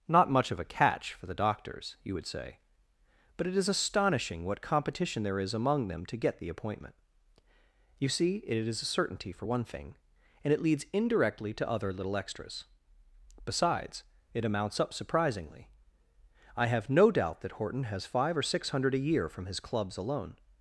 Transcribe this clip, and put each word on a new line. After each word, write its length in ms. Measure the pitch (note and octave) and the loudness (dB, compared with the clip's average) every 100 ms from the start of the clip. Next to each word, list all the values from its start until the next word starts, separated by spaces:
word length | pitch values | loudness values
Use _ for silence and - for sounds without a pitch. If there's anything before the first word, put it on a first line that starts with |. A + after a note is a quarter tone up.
| - | 6
"Not 240 | E3+ E3 | 6 8
much 200 | C3 - | 4 2
of 80 | E2+ | -4
a 60 | |
catch 480 | E2 - C#3 - - | -6 4 4 4 -8
for 120 | - | -12
the 100 | F2+ | -10
doctors," 600 | F2+ G#2+ G#2 - - - - | 2 2 2 -6 -12 -14 -12
you 120 | - | -8
would 120 | F#2 | -6
say, 340 | D2 C2+ B1+ - _ _ _ _ _ _ _ | -6 -10 -10 -14 _ _ _ _ _ _ _
but 120 | - E3+ | -6 0
it 100 | F#3+ | 2
is 100 | F#3+ | 2
astonishing 800 | G3 - - G3 C3 - E2+ | 0 0 2 4 2 0 -4
what 160 | F2 G2+ | -4 -4
competition 640 | - D3+ C#3+ - F3 - | 0 0 0 -2 -2 0
there 180 | G#2 G2 | 0 0
is 120 | F#2+ | 0
among 360 | A2 B2+ D3 G#2 | 0 2 2 0
them 160 | E2 | -4
to 120 | F2+ A2+ | -6 -2
get 220 | D3 - | -2 -2
the 100 | F2 | -8
appointment. 460 | D#2+ A2 G#2 - - _ _ _ _ _ _ _ _ _ _ | -6 -8 -8 -12 -18 _ _ _ _ _ _ _ _ _ _
You 80 | C3+ | -2
see 300 | - F3 G3+ | 2 0 0
it 200 | - A2+ | -2 0
is 240 | A2+ A2 | 0 -2
a 100 | - | -2
certainty 420 | - F3 - G2 | -2 -2 -4 -10
for 140 | F2 | -8
one 200 | G#2 B2 | -2 -2
thing, 320 | A2+ C#2+ C#2+ - _ _ _ _ | -2 -8 -12 -18 _ _ _ _
and 80 | C#3+ | 2
it 80 | D3 | 2
leads 240 | D#3+ C#3+ - | 4 2 0
indirectly 600 | G3 A#3 A3+ A2 - G#2+ | 0 2 4 2 0 -6
to 140 | A2 A2+ | -4 -2
other 260 | A2 G2 | 0 -2
little 200 | F#2 F#2+ | -2 -2
extras. 500 | G2 - - - - - _ _ - - - - - - | -2 -4 -10 -12 -12 -16 _ _ -20 -20 -20 -20 -10 -6
Besides, 580 | - F3 C#3 - - - _ _ | 0 2 0 -4 -14 -18 _ _
it 100 | A#2+ | -2
amounts 340 | A2 G#2 G#2 - | 0 0 0 0
up 140 | - | -2
surprisingly. 760 | - - E3 D#3+ G2+ D#2+ - - - _ _ _ _ - _ - - | -2 -2 2 2 -2 -8 -16 -20 -20 _ _ _ _ -20 _ -12 -2
I 100 | A#2 | 2
have 240 | A#2 A2 | 2 4
no 200 | C#3 G#3+ | 6 8
doubt 300 | E3 E2+ - | 6 0 -2
that 120 | F#2+ | -10
Horton 320 | - G#2+ B2+ | -4 -4 -2
has 200 | A#2+ G2 | -4 -6
five 320 | - B2+ D3 D#3+ | -2 0 2 0
or 60 | |
six 260 | C3 F3 - | -2 -2 -2
hundred 240 | C#3 C3+ | 0 2
a 80 | C3 | 2
year 300 | C#3+ D3+ D#2+ | 2 0 0
from 160 | - F#2+ | -6 -8
his 140 | F#2 | -8
clubs 360 | - A#2 G2 - | -4 -2 -2 -4
alone. 400 | G2 C#3+ F2+ - _ _ | -4 -4 -6 -12 _ _